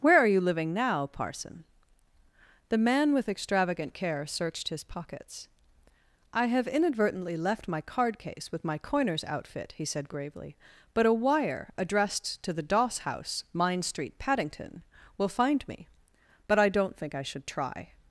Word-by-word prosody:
"Where 330 +5 +10
are 290 - +8
you 195 -2 +5
living 165 -3 0
now, 225 - +1
Parson?" 140 0 -8 1.1
The 225 - +3
man 275 +6 +5
with 255 -6 +1
extravagant 185 -5 0
care 160 -6 -3
searched 165 +2 -3
his 160 -2 -7
pockets. 175 -2 -12 0.9
"I 235 +2 +3
have 250 +1 +2
inadvertently 220 - +1
left 195 +8 -2
my 160 -4 -3
card 235 +5 0
case 155 -3 -11
with 165 0 -7
my 155 -2 -2
coiner's 245 - 0
outfit," 150 -1 -7
he 155 - -7
said 145 -1 -4
gravely, 145 0 -10 0.4
"but 230 0 +5
a 225 - +7
wire 270 +5 +1
addressed 200 +2 0
to 185 - -3
the 165 -1 -4
Doss 220 +9 +2
House, - - -4
Mine 180 +1 +1
Street, - - -4
Paddington, 170 - -3 0.4
will 200 0 +2
find 250 +8 +2
me - - -13 0.6
but 210 0 +5
I 205 - +8
don't 195 -1 +1
think 155 -1 -8
I 135 -1 -5
should 140 0 -8
try. - - -6
190 Hz, 160 wpm, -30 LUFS, 160-235 Hz, 1.1 s, Where